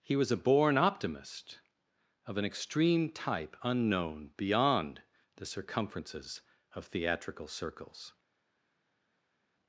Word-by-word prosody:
He 140 - 0
was 140 -2 +2
a 120 - +3
born 140 +1 +6
optimist, 175 - -1 0.7
of 100 - -5
an 105 - 0
extreme 160 +8 +2
type 80 - -4
unknown 90 - 0
beyond 105 - +2 0.3
the - - -12
circumferences - - -6 0.3
of - - -11
theatrical 85 -1 -3
circles. - - -10
120 Hz, 100 wpm, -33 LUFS, 85-145 Hz, 0.7 s, born